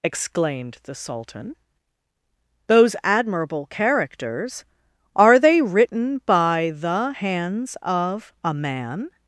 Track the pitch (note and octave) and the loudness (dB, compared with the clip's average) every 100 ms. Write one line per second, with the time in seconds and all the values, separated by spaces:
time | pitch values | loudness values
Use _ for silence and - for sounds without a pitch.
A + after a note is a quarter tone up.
0 | E3 - - - D#3+ C3 B2 - - C#3 | -6 -6 -6 -2 -2 -4 -12 -14 -16 -14
1 | - A#2+ A2+ G#2 F#3+ E4 _ _ _ _ | -10 -12 -12 -14 -14 -16 _ _ _ _
2 | _ _ _ _ _ _ - A3+ A#3 - | _ _ _ _ _ _ 4 6 6 4
3 | F#3 G#3+ A3+ F3 D#3 D#3 C#3+ - A3 C#4 | 0 0 0 -4 -4 -6 -8 -2 0 0
4 | C#3+ - A#2 A#2+ A#3+ - _ _ _ _ | -2 -6 -8 -6 -8 -12 _ _ _ _
5 | _ - A3 B3 D4+ E4 A#3+ F#3 A#3 A3+ | _ 4 6 8 6 4 2 2 2 0
6 | B3 C#4 - F3+ E3+ E3 E3 D3+ E3+ F#3 | -4 -4 2 2 2 0 -2 -4 -4 -2
7 | C4 - G3 F3+ F3 G#3 B3+ - - F3+ | -4 -6 -4 -4 -4 -6 -8 -8 -4 -2
8 | F3+ G3+ - _ E3+ D3 C#3+ C3 A#2 D#3+ | -2 -6 -12 _ -6 -4 -4 -4 -6 -8
9 | D#4 _ | -10 _